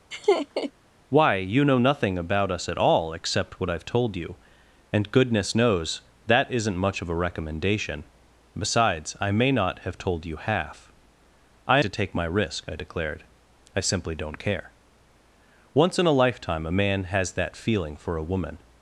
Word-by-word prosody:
Why, 150 -5 +6
you 95 +10 +2
know 135 -3 +5
nothing 125 -7 +2
about 100 +3 0
us 90 -1 -4
at - - -5
all 80 -1 +3
except 80 - -3
what 95 - -1
I've 85 -1 -4
told 120 -6 -1
you, 80 - -8 0.6
and 105 -1 +1
goodness 115 -6 +3
knows 100 -9 +2 0.2
that - - +4
isn't 110 -6 -1
much 100 +2 -1
of - - -7
a 85 - -3
recommendation! 90 +3 -2 0.5
Besides, 110 -10 +1
I 100 0 0
may 125 +6 +4
not 100 -8 0
have 95 -1 -8
told 85 -3 -4
you 80 -2 -7
half!" - - -4 0.7
"I - - +6
to 105 - +3
take 100 -2 -4
my 85 - -1
risk," 80 - -2
I - - -8
declared. - - -6 0.5
"I - - +4
simply 80 - -1
don't 75 0 -9
care. - - -4 1.0
Once 170 +7 +4
in 185 - +4
a 155 -4 +5
lifetime 125 -11 +1
a 85 +4 -2
man 100 -1 +1
has 95 -1 -1
that 90 -1 -3
feeling 95 -10 -2
for 85 +2 -6
a 80 0 -6
woman. 90 -5 -4
95 Hz, 170 wpm, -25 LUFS, 85-115 Hz, 1.0 s, Why